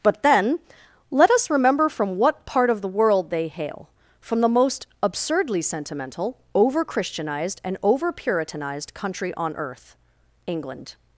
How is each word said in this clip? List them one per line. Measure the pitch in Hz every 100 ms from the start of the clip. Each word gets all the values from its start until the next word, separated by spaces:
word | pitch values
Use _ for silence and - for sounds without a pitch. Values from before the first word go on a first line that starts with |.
But | 214 202
then, | 294 233 208 339 _ - - _ _
let | 269 349
us | 466 -
remember | 285 254 285 311
from | - 196 185
what | 262 -
part | - 262 247
of | 220
the | 190
world | 196 220 196 165
they | 170 165
hail | 175 147 - - _ _ _
from | - 226
the | 233
most | 233 262 - - _
absurdly | 208 - - 330 311 190
sentimental, | 151 160 143 147 131 127 202 - _
over | 190 240 294
Christianized, | 320 240 185 - 156 147 175 -
and | 185 180
over | 202 269 339
Puritanized | 339 - 180 160 156 143 143 -
country | - 196 185 185
on | - 165
earth | - 143 127 - _ _ _ _ _
England. | - 165 131 131 131 - _